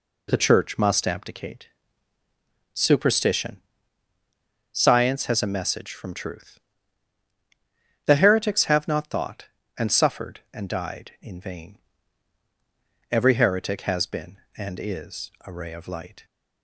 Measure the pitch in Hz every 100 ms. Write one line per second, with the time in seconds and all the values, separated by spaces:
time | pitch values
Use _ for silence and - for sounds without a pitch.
0 | _ _ - - - 110 - - 104 -
1 | 92 90 - - 92 - - _ _ _
2 | _ _ _ _ _ _ _ - - 139
3 | 135 - 107 - - - _ _ _ _
4 | _ _ _ _ _ _ _ - - 120
5 | 123 139 - 117 104 98 90 - - -
6 | 95 87 82 - - _ _ _ _ _
7 | _ _ _ _ _ _ _ _ _ _
8 | - 143 196 220 214 - - 151 - 151
9 | - 90 73 - - _ _ - 110 -
10 | 151 - 85 - _ - 98 101 87 87
11 | 104 _ 135 90 92 90 82 101 _ _
12 | _ _ _ _ _ _ _ _ _ _
13 | _ 117 123 120 113 92 - 98 - 90
14 | - 92 85 101 _ - 101 92 104 87
15 | 80 - - _ - 85 85 82 85 85
16 | 90 - - _ _ _